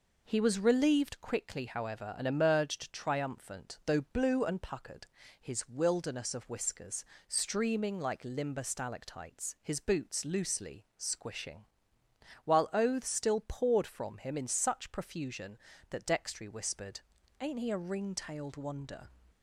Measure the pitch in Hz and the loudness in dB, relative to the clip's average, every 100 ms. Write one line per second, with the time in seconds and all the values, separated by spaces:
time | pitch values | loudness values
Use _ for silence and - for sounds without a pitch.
0 | _ _ - 214 220 196 214 254 294 294 | _ _ 0 4 4 4 4 6 6 6
1 | 277 - - 240 - 147 123 120 113 110 | 4 -4 -4 -4 -2 -8 -4 -4 -4 -6
2 | 104 - 131 143 160 156 151 - - - | -8 -2 0 4 6 6 4 -4 -8 -6
3 | - 139 135 117 - 98 - - - 151 | -2 0 -2 -6 -12 -14 -12 -6 2 2
4 | 139 247 262 262 240 185 - 131 - - | 2 2 2 4 2 -2 -6 -10 -10 -16
5 | - _ - - - 120 - 123 170 175 | -18 _ -20 -14 -6 -6 -6 2 4 4
6 | 165 127 117 123 - 120 - - 95 - | -2 -4 -6 -6 -8 -4 -4 -4 -10 -10
7 | - - _ - - 202 226 220 208 196 | -10 -20 _ -4 0 0 2 2 0 0
8 | 135 117 123 127 147 135 123 - 123 110 | -2 -2 -4 -2 -2 -2 -4 -4 -4 -6
9 | - - 82 - - - - 147 - 190 | -10 -12 -14 -10 -10 -8 -6 -4 2 0
10 | - - 147 190 180 - 87 71 _ _ | 0 -6 -2 -2 -2 -4 -6 -12 _ _
11 | - - 117 - - 76 104 _ _ _ | -6 -6 -6 -8 -10 -12 -20 _ _ _
12 | _ _ - - - 160 - 214 233 262 | _ _ -20 -10 6 6 8 4 4 2
13 | - - 220 214 - - 247 226 - - | -2 0 2 2 0 0 6 6 4 -6
14 | 107 107 131 147 123 - - - - - | -8 -6 -4 -4 -2 2 2 0 -6 -8
15 | - 175 135 - 98 104 - - - 123 | -6 -6 -6 -6 -10 -12 -20 -20 -10 -8
16 | - 165 - - 107 110 - - 98 - | 0 0 0 -10 -10 -8 -6 -6 -10 -12
17 | _ _ _ _ 277 247 240 196 175 196 | _ _ _ _ -6 -4 -2 -2 -2 -4
18 | 196 190 - 151 143 143 143 143 135 - | -4 -6 -6 -8 -8 -6 -6 -6 -8 -12
19 | - - _ _ | -16 -20 _ _